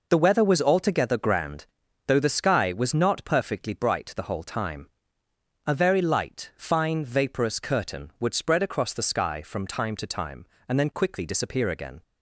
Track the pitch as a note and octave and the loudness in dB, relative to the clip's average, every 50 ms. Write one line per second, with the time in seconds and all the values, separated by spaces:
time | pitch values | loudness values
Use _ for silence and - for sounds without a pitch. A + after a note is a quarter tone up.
0 | _ _ F3+ D#3+ D#3 F3+ G3+ A3+ A3 F#3+ F#3 D#3 B2+ C3+ D#3+ F#3 - G#3 E3+ - | _ _ 4 6 6 6 6 6 6 4 4 4 6 4 4 4 4 2 2 2
1 | B2+ A2+ B2 A2 - A2 G2+ F2 D#2 D2 D2 C#2+ - _ _ _ _ _ _ _ | 2 2 0 0 2 2 2 2 0 -4 -10 -12 -14 _ _ _ _ _ _ _
2 | _ - C3+ C#3+ C3 D3 - - - F#3+ F#3 C#3+ G2+ F#2 F2+ G2+ B2 A#2+ - D3+ | _ 2 2 4 4 2 0 2 2 4 4 4 4 2 0 -2 -2 0 2 2
3 | F3 G3 G3 - - - D#3+ C3+ - - G#2+ F#2+ - A2 G2 _ A#2+ A#2 F#2+ D#2+ | 2 2 2 -2 -2 0 0 0 0 0 -6 -6 -4 -8 -4 _ 0 0 0 0
4 | - - - - F2+ - F#2+ D#2+ E2+ - - A#2 G#2 E2+ D2+ C#2+ C#2+ _ _ _ | -4 -10 -10 -10 -6 -4 -6 -6 -6 -6 -6 -4 -4 -4 -6 -8 -14 _ _ _
5 | _ _ _ _ _ _ _ _ _ _ _ _ _ - D3 C3+ F3 F3+ F#3+ F#3+ | _ _ _ _ _ _ _ _ _ _ _ _ _ -4 0 2 4 4 4 4
6 | F3 E3 D3+ A2 E2 - _ - - - _ _ - - E3+ D#3+ D#3+ D#3+ D#3+ D#3+ | 2 2 0 0 -2 -4 _ -16 -18 -18 _ _ -2 0 0 0 2 0 -2 -2
7 | D3 B2 A#2 C3+ C#3 C3 - - A#2+ A2+ - - - - C#3+ A#2+ G2 - - C#2+ | -4 0 0 0 0 0 0 -2 -2 -2 -2 -6 -4 -2 -2 -2 -2 -4 -10 -10
8 | D2 D#2 _ _ A#2 A#2 - - - - D#3+ F3 - - - - B2 - - - | -12 -14 _ _ -2 -2 -2 -2 0 0 2 2 0 -2 -2 -2 -2 -2 -4 -6
9 | G#2+ - - A#2 F#2 E2 D2+ D#2 E2 - - G2+ G2 F#2 - - A#2 A2 G#2+ - | -4 -2 -2 -2 -2 -2 -2 -6 -10 -6 -6 -6 -6 -4 -4 -4 -4 -4 -4 -6
10 | - - - - E2+ D2 C#2 A#1+ - _ _ _ _ - B2+ C#3 C#3+ D3 _ - | -8 -8 -6 -6 -6 -6 -8 -14 -16 _ _ _ _ -2 0 0 0 0 _ -2
11 | G3 F#3 - - F3 - - - - - - C3 A#2+ F#2+ D#2+ C#2 D2 C2 B1+ E2+ | -2 -2 -2 -8 -6 -4 -4 -6 -6 -4 -2 -2 -2 -2 -2 -4 -8 -12 -12 -16
12 | _ _ _ _ | _ _ _ _